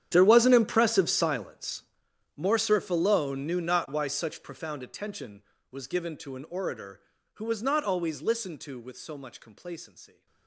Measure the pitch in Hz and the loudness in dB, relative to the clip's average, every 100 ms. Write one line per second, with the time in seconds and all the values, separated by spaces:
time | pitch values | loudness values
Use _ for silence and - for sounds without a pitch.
0 | _ 175 190 233 240 247 220 220 233 - | _ 6 8 8 8 6 6 2 4 4
1 | 170 - 165 135 87 - - - _ _ | 2 0 0 -2 -6 -12 -10 -10 _ _
2 | _ _ _ - 175 220 - 208 214 170 | _ _ _ -4 0 0 2 0 2 0
3 | 190 196 139 135 147 180 165 175 147 147 | 4 2 2 -4 -2 -2 0 0 0 -2
4 | 147 - 160 - - 135 160 147 127 - | -2 -2 -4 -6 -16 -10 -8 -8 -10 -8
5 | 208 202 120 101 _ _ _ 135 127 175 | -10 -8 -12 -14 _ _ _ -12 -4 -4
6 | 165 156 143 131 - 180 180 113 98 95 | -4 -8 -10 -12 -8 -6 -4 -6 -12 -16
7 | _ _ _ _ 226 220 247 302 214 185 | _ _ _ _ -4 -2 0 0 0 0
8 | 170 139 170 226 190 151 - 131 117 120 | -2 -2 -2 -2 -4 -10 -10 -10 -12 -12
9 | - 147 131 - 117 104 175 170 - 87 | -12 -10 -12 -16 -20 -16 -12 -12 -12 -20
10 | - 87 _ _ | -20 _ _ _